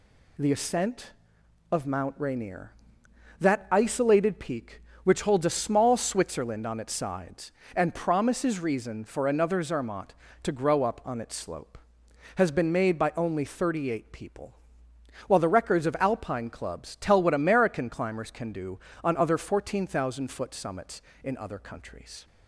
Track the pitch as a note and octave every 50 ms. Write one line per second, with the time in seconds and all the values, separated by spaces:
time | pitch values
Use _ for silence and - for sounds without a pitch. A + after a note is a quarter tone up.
0 | _ _ _ _ _ _ _ - C#3+ C#3+ C#3 - - - - E3+ F#3 A3 B3 -
1 | - - - _ _ _ _ _ _ _ _ _ _ _ - E3 C3 C#3+ C3+ C#3
2 | C3+ C#3 C#3 - D3 C#3 C3 B2 A2+ G2+ F2+ F#2 G2 - _ - - - _ _
3 | _ _ _ _ - - - _ E3 F#3 G3+ G#3+ - - F#3 G3+ A#3+ A3 - -
4 | B3 A3+ G#3+ G3+ G3 G#3+ F#3 - - - C3 A2+ - - - - - - - -
5 | - F#3 F#3+ - - G#3 G#3 F#3 D#3 E3+ - - - - G#3+ G#3 A3 A#3+ B3 A#3
6 | - - - G3 E3+ - - D3+ B2+ A#2 A2 G#2+ A2 A2+ A2+ A2 G#2+ - - -
7 | - G2+ F2+ F#2 F2 - - - - - _ _ - - - - F3+ E3 - -
8 | - - F3 F#3+ A3 B3 A#3 - - C4 G#3+ F3+ E3 E3 C#3+ B2+ A2 A#2+ A2 A2
9 | A2 - - D3 C3+ C#3 C#3+ D3+ E3 E3 F#3+ F#3 E3 C#3+ E3+ D3 C3 A2+ G#2 F#2+
10 | - - - _ - - - - - F#3 D3+ A#2+ C3 D3 D3+ D3 C3 A#2+ - -
11 | - C3 B2+ A#2 A2 _ - - - - E2 D2 - _ - - - _ _ _
12 | _ _ _ _ - - - - F#3+ E3 C#3 F3 E3+ D#3+ E3 F3+ F#3+ F#3 F3 D3
13 | D#3 D3+ - E3+ E3+ E3+ D#3+ D3+ C#3 - - - F#3 E3+ D#3+ D#3+ C#3+ C3 A2+ G#2+
14 | - _ - - G#2+ - _ - - - - _ _ _ - - - - - -
15 | - - _ - - - G#3 F3 D#3+ E3 F3+ A3+ A3+ - F#3+ E3+ D3 E3 - -
16 | F#3 G3 A3+ G#3+ - - D3 A#2+ A#2 A#2 - - A#2+ F#2+ E2+ E2 - - - _
17 | - - G#3 G3 F3 E3+ D3+ C#3+ C#3+ F3 G#3+ B3 A#3 G3+ - - B2+ A#2 - -
18 | B2+ A2 A2 A2 A2 - - - B2+ A2 G2 F#2+ F#2 F#2+ F#2 - - - - -
19 | - - - B2+ E3+ D3+ E3 D#3 - - G3+ G3+ G3 - - G3+ F#3+ - - D3+
20 | C3 C3 A#2+ C3 C3+ A#2+ - - B2+ - - - - G#2 F#2+ F2+ - - - -
21 | _ - - - - C3+ C3 - - F#2+ G#2 F#2 - - F2+ - - - - -
22 | - - - - - _ _ _ _